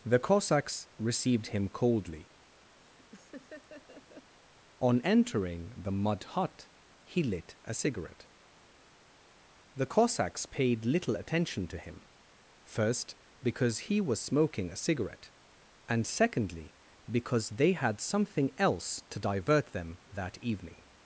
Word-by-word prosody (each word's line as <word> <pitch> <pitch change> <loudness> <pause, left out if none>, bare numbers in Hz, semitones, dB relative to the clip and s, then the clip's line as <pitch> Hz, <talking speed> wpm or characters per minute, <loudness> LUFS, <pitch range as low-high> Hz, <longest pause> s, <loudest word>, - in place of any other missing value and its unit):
The 125 +1 +5
Cossacks 175 -3 +3
received 120 0 +1
him 100 -3 -2
coldly. 100 -11 0 2.5
On 125 -1 +4
entering 100 - +2
the 95 +4 -6
mud 100 0 0
hut - - -4 0.3
he 175 - -1
lit 90 - -5
a - - -6
cigarette. - - -4 1.5
The 135 0 -1
Cossacks 235 - +3
paid 120 -5 0
little 165 +10 +1
attention 160 - -1
to - - -9
him, - - -15 0.6
first 120 +3 -1 0.3
because 120 - 0
he 210 0 +3
was 190 - 0
smoking 135 - +1
a - - -13
cigarette, - - -2 0.6
and 115 -1 +1
secondly 100 - 0 0.4
because 120 -1 0
they 145 - +5
had 110 - -1
something 200 -9 +1
else - - +1
to - - -8
divert 120 +10 +2
them 85 0 -8
that 100 -1 -7
evening. 95 -8 -6
120 Hz, 115 wpm, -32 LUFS, 100-150 Hz, 2.5 s, The